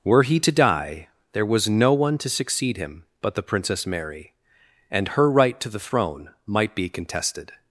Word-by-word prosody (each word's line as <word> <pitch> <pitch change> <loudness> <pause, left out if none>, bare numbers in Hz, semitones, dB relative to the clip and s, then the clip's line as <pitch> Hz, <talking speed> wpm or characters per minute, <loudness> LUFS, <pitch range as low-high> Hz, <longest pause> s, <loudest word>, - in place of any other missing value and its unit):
Were 135 +3 +6
he 160 +5 +2
to 165 - +3
die - - +2 0.3
there 105 - 0
was 110 0 +2
no 120 +5 +5
one 145 +1 +2
to 135 - -5
succeed 130 -1 -1
him 80 +2 -10 0.2
but - - -3
the - - -3
Princess - - -2
Mary, 80 -4 -8 0.6
and 95 -1 -1
her 145 +7 +4
right 135 -3 +4
to 125 - -5
the 105 -2 -9
throne 95 - -3 0.2
might 110 +1 0
be 90 -4 -4
contested. 85 -1 -5
110 Hz, 185 wpm, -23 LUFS, 90-135 Hz, 0.6 s, Were